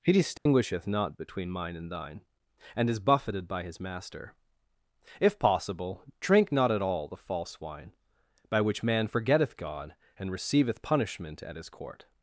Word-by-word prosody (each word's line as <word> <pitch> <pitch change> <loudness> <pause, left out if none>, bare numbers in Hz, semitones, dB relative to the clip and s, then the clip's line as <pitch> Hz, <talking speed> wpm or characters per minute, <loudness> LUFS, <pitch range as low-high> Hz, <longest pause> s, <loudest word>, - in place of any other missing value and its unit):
He 175 - +6
distinguisheth 140 - +3
not 100 -5 -1
between 90 -2 -8
mine 90 -2 -6
and 85 +1 -11
thine, 80 -3 -9 0.5
and 120 +1 +2
is 115 -2 -1
buffeted 110 -5 +2
by 90 0 -5
his 85 -2 -12
master. 95 0 -10 0.9
If 205 +1 +4
possible, 90 -1 0 0.2
drink 200 -1 +5
not 130 -4 +4
at 105 -2 +1
all 90 -6 -1
the - - -12
false - - -7
wine, - - -12 0.6
By 110 -1 +3
which 105 0 0
man 115 -1 +2
forgetteth 130 +6 +2
God - - -9 0.2
and 95 -1 -6
receiveth 115 +4 +2
punishment 100 - -2
at - - -11
His - - -11
court. - - -14
105 Hz, 160 wpm, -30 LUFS, 90-130 Hz, 0.9 s, He